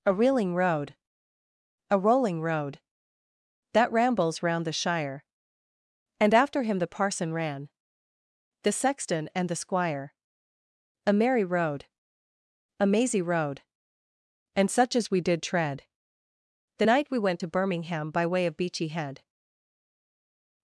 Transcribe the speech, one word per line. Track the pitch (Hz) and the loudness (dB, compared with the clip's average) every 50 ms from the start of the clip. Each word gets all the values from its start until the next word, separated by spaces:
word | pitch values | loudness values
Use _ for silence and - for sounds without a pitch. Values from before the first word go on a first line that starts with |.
| _ | _
A | 208 190 | 0 2
reeling | 190 233 262 269 254 202 180 175 | 4 4 4 4 2 0 0 0
road, | 180 180 185 165 147 143 143 - _ _ _ _ _ _ _ _ _ _ _ _ _ _ _ _ _ _ _ | 0 2 2 0 0 -4 -8 -12 _ _ _ _ _ _ _ _ _ _ _ _ _ _ _ _ _ _ _
a | 202 196 | 0 2
rolling | 180 214 240 269 262 208 170 160 | 4 4 4 4 2 0 -2 -2
road, | 160 165 160 156 147 143 147 - _ _ _ _ _ _ _ _ _ _ _ _ _ _ _ _ _ _ - | -2 -2 -2 -2 -4 -6 -10 -14 _ _ _ _ _ _ _ _ _ _ _ _ _ _ _ _ _ _ 2
that | 208 233 - | 2 2 4
rambles | 226 226 233 254 247 190 170 165 160 - | 2 2 2 2 2 2 0 0 0 -2
round | - 170 170 170 165 | -2 -2 0 0 -2
the | 165 151 | -4 -4
shire, | - - 185 170 165 147 139 135 143 _ _ _ _ _ _ _ _ _ _ _ _ _ _ _ _ _ _ _ _ | -4 -2 -2 -2 -2 -4 -6 -8 -12 _ _ _ _ _ _ _ _ _ _ _ _ _ _ _ _ _ _ _ _
And | 214 208 214 | 4 6 6
after | 226 269 285 - 294 247 | 6 4 4 0 -2 -2
him | 214 202 185 | 0 0 -2
the | 196 | -2
parson | - - - 196 202 190 - 180 165 160 | -4 -2 -2 -2 -2 -2 -4 -4 -4 -2
ran, | 165 165 156 143 139 143 143 _ _ _ _ _ _ _ _ _ _ _ _ _ _ _ _ _ _ - | -4 -4 -4 -6 -8 -12 -16 _ _ _ _ _ _ _ _ _ _ _ _ _ _ _ _ _ _ -2
the | 208 | -2
sexton | 208 - - 277 277 - - - 180 160 156 - _ | -2 0 0 -2 -2 -2 -4 -4 -4 -4 -4 -6 _
and | 185 180 | -4 -4
the | 170 170 | -2 -4
squire; | - - _ 196 180 180 170 147 139 135 143 _ _ _ _ _ _ _ _ _ _ _ _ _ _ _ _ _ _ _ | -6 -6 _ -2 -2 -2 -2 -4 -6 -8 -12 _ _ _ _ _ _ _ _ _ _ _ _ _ _ _ _ _ _ _
A | 208 202 | 2 2
merry | 208 226 254 262 240 196 | 4 4 4 2 2 0
road, | 175 180 175 170 156 143 139 - _ _ _ _ _ _ _ _ _ _ _ _ _ _ _ _ _ _ _ | 0 0 0 0 -2 -4 -6 -10 _ _ _ _ _ _ _ _ _ _ _ _ _ _ _ _ _ _ _
a | 202 | 2
mazy | 196 196 214 254 247 - 196 | 2 4 2 2 2 0 -2
road, | 170 170 175 165 156 143 139 - _ _ _ _ _ _ _ _ _ _ _ _ _ _ _ _ _ _ _ | 0 0 0 0 0 -2 -4 -10 _ _ _ _ _ _ _ _ _ _ _ _ _ _ _ _ _ _ _
and | 196 196 196 | 0 0 2
such | - 240 254 247 - | 2 2 0 2 2
as | 247 202 - | -2 -2 0
we | 196 185 | -2 0
did | 165 185 175 160 - | 2 0 0 0 -2
tread | - - 175 160 147 139 139 - _ _ _ _ _ _ _ _ _ _ _ _ _ _ _ _ _ _ - | -4 -2 -2 -2 -2 -4 -8 -12 _ _ _ _ _ _ _ _ _ _ _ _ _ _ _ _ _ _ 0
The | |
night | 214 220 233 277 294 _ | 2 4 4 2 0 _
we | 262 240 | -4 0
went | 202 190 175 | 0 0 -2
to | - 185 170 - | -2 -6 -4 -2
Birmingham | 185 190 196 185 170 165 165 175 156 151 156 | -2 -2 0 -2 -4 -4 -6 -6 -6 -6 -4
by | 151 170 170 | -2 -2 -2
way | 170 180 185 180 | 0 0 0 0
of | 170 151 | -2 -2
Beachy | - 180 180 - - 170 | -4 -6 -4 -4 -6 -6
Head. | 160 151 170 151 139 139 - _ _ _ _ _ _ _ _ _ _ _ _ _ _ _ _ _ _ _ _ _ _ _ _ _ _ _ _ _ _ | -6 -4 -6 -8 -8 -10 -16 _ _ _ _ _ _ _ _ _ _ _ _ _ _ _ _ _ _ _ _ _ _ _ _ _ _ _ _ _ _